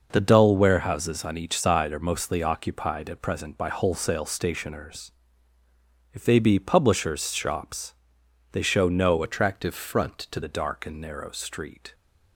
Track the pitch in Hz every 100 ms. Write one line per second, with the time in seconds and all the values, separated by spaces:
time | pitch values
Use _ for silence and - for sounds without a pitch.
0 | _ 101 101 110 107 98 101 90 92 78
1 | 82 78 82 82 82 - 92 82 78 76
2 | 85 85 - 90 80 80 - - 85 76
3 | 76 87 - 78 78 - 80 - 98 82
4 | - 80 76 - 90 80 80 76 76 -
5 | - _ _ _ _ _ _ _ _ _
6 | _ - - 120 113 98 - 185 127 92
7 | 82 73 - - - 78 - - - _
8 | _ _ _ _ _ 98 92 104 90 90
9 | 92 82 78 - 104 - 90 - - 117
10 | 87 - - - 78 - 73 - - 78
11 | 78 73 80 - - - 76 - - _
12 | _ _ _